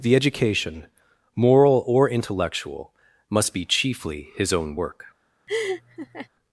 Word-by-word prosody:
The 120 +1 +4
education, 115 - 0 0.5
moral 130 +3 +6
or 130 +3 +4
intellectual, 100 -8 -5 0.4
must 105 0 +2
be 95 -4 -6
chiefly 80 - -1
his 100 -3 -1
own 75 -3 -3
work. 395 - -8
115 Hz, 100 wpm, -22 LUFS, 90-130 Hz, 0.5 s, moral